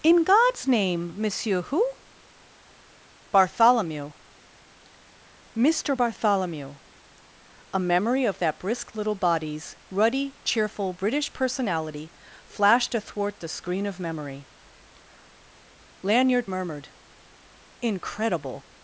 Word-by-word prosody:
"In 335 +2 +7
God's 455 - +5
name, 180 -8 +1
monsieur 205 -2 -1
who?" 445 - -1 1.3
"Bartholomew." 190 -7 +4 1.4
"Mister 280 +4 +2
Bartholomew!" 190 - 0 1.0
A 190 - +1
memory 190 +9 +2
of 200 -6 0
that 165 -5 -1
brisk 220 +3 -5
little 215 0 -2
body's 160 -5 -2
ruddy, 245 +8 +1
cheerful, 210 -4 -1
British 220 +11 -1
personality 165 - -3 0.3
flashed 230 +5 +3
athwart 205 -2 -4
the 165 - -8
screen 180 +4 -4
of 195 -2 -7
memory. 150 -5 -7 1.6
Lanyard 245 +4 +3
murmured: 180 -6 -6 0.9
"Incredible!" 200 - -3
200 Hz, 90 wpm, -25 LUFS, 175-240 Hz, 1.6 s, In